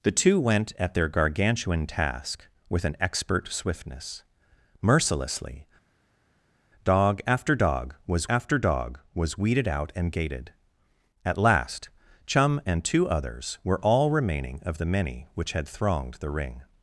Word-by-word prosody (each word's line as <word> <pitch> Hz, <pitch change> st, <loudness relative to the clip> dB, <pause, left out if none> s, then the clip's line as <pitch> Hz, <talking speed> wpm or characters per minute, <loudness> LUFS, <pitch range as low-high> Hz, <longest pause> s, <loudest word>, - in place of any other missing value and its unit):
The -, -, +3 dB
two 190 Hz, +1 st, +6 dB
went 110 Hz, -, +2 dB
at 90 Hz, -1 st, -2 dB
their 85 Hz, -2 st, +3 dB
Gargantuan 85 Hz, +3 st, +1 dB
task -, -, -4 dB, 0.2 s
with 85 Hz, 0 st, -1 dB
an 75 Hz, -, -2 dB
expert -, -, -1 dB
swiftness. -, -, -6 dB, 0.6 s
Mercilessly, 70 Hz, +5 st, +1 dB, 1.2 s
dog 100 Hz, +1 st, +4 dB
after 125 Hz, +4 st, +3 dB
dog 65 Hz, -, 0 dB
was 85 Hz, 0 st, -1 dB
after 120 Hz, +5 st, +2 dB
dog 65 Hz, -, -1 dB
was 85 Hz, 0 st, -2 dB
weeded 120 Hz, +7 st, +2 dB
out 75 Hz, 0 st, -2 dB
and 85 Hz, -2 st, -2 dB
gated. 70 Hz, -7 st, -5 dB, 0.7 s
At -, -, -1 dB
last, -, -, +3 dB, 0.4 s
Chum 145 Hz, +1 st, +3 dB
and 85 Hz, -2 st, -1 dB
two 175 Hz, +3 st, +3 dB
others 70 Hz, -5 st, -4 dB
were 95 Hz, +1 st, 0 dB
all 125 Hz, +8 st, +5 dB
remaining 75 Hz, -, -1 dB
of 85 Hz, -3 st, -5 dB
the 85 Hz, -, -3 dB
many 85 Hz, -9 st, -2 dB
which -, -, -4 dB
had -, -, -3 dB
thronged 75 Hz, -12 st, -3 dB
the 75 Hz, -, -6 dB
ring. 70 Hz, -5 st, -6 dB
90 Hz, 145 wpm, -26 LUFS, 75-115 Hz, 1.2 s, two